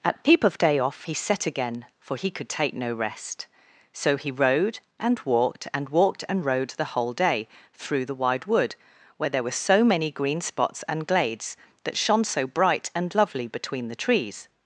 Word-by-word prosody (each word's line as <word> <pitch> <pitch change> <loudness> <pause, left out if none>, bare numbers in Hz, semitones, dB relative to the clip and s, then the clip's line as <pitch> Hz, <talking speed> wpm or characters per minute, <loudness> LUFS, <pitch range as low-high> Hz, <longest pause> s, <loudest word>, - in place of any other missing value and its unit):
At - - -1
peep 330 -1 +7
of 200 -6 +4
day 150 -4 +4
off 130 +2 -2
he 160 - -5
set 205 +5 -1
again, 125 -6 -4
for 135 - -6
he 195 +9 -2
could 180 - -9
take 150 -3 -1
no 120 -1 -3
rest. 110 -2 -6 0.5
So 145 - +2
he 140 0 -5
rode 135 - +2 0.2
and 235 +1 +1
walked 125 -1 +1
and 140 -1 -3
walked 180 +6 +3
and 190 -3 -1
rode 130 0 0
the 155 - -5
whole 120 0 -1
day 155 -10 +1 0.3
through 135 -3 -3
the 135 -1 -8
wide 130 +2 +1
wood, 225 +3 +1 0.4
where - - -2
there - - 0
were - - -3
so 195 +3 +6
many 170 -9 +3
green 140 +3 -2
spots - - -2
and 155 -1 -4
glades 165 -12 0 0.3
that - - -5
shone 215 +1 +4
so 145 -10 0
bright 175 +8 +1
and 175 +2 -3
lovely 160 - +2
between 125 +1 -6
the 115 - -8
trees. 125 - -1
145 Hz, 195 wpm, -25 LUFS, 130-185 Hz, 0.5 s, peep